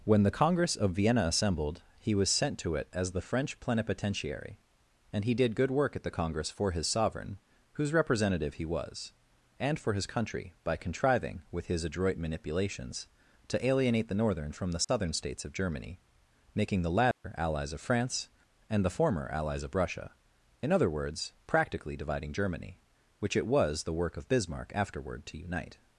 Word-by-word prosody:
When 105 -1 +7
the 100 - +5
Congress 170 +4 +4
of 100 -5 +1
Vienna 110 +4 +5
assembled, 85 -2 +1 0.2
he 110 - 0
was 100 -2 +5
sent - - +3
to - - -2
it - - -3
as 90 +1 -2
the 90 -1 -3
French 130 +9 -2
plenipotentiary. 110 -5 -2 0.6
And 105 -1 -1
he 120 0 +3
did 125 -4 +3
good 130 +1 +4
work 130 -3 +2
at 95 - -5
the - - -4
Congress 80 -2 -2
for 100 -1 -1
his 85 -3 -1
sovereign, 110 -1 0 0.4
whose 150 0 -1
representative 105 - +3
he 85 - -5
was, 80 -2 -5 0.5
and 145 +5 0
for 110 - 0
his 100 -3 -1
country 105 -6 -4
by - - 0
contriving - - +1
with 85 -1 -6
his 85 -2 -1
adroit 90 +4 0
manipulations 80 -3 -4 0.4
to - - 0
alienate 125 -3 +4
the 95 - -3
northern 95 -9 +1
from 90 +3 -4
the 85 - -3
southern 95 -6 +2
States - - -3
of 75 - -11
Germany, 85 -5 -4 0.6
making 105 -2 +1
the 85 - 0
latter 120 +7 +2
allies 75 -3 -1
of - - -8
France 125 0 0 0.4
and 105 -2 +3
the 90 0 -1
former - - +2
allies 75 -2 -2
of 75 -3 -9
Russia, - - -1 0.5
in - - 0
other - - +6
words, 75 0 -4
practically - - +1
dividing 75 0 -5
Germany, 90 0 -3 0.4
which - - -1
it - - +3
was 75 0 +3
the 85 - -4
work 85 0 -1
of - - -11
Bismarck 100 - 0
afterward 65 +3 -4
to - - -11
unite. 90 +1 -7
95 Hz, 180 wpm, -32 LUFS, 80-115 Hz, 0.6 s, When